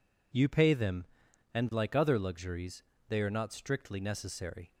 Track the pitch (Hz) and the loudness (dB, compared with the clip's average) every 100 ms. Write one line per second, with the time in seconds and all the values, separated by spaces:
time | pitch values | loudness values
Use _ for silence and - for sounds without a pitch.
0 | _ _ _ 123 139 - 156 139 104 90 | _ _ _ 2 2 6 4 6 2 -2
1 | 87 _ _ _ _ 117 120 113 107 135 | -8 _ _ _ _ -2 0 0 2 2
2 | 156 120 92 85 90 87 90 - _ _ | 4 2 0 -4 -6 -6 -8 -10 _ _
3 | _ 107 104 110 110 - - 139 - 98 | _ -2 0 -2 -4 -8 -4 -4 -4 -6
4 | 101 101 95 - 87 90 87 _ | -4 -4 -6 -8 -8 -10 -16 _